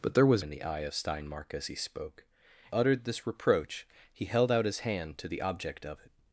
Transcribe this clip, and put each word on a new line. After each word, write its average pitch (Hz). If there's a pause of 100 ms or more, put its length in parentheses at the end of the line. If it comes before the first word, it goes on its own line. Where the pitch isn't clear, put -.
But -
there 135
was 120
in 78
the 73
eye 78
of 73
Steinmark 73
as 73
he -
spoke; - (460)
uttered 120
this 117
reproach, - (260)
he -
held 120
out 113
his 101
hand 85
to -
the 82
object 85
of 76
it. - (220)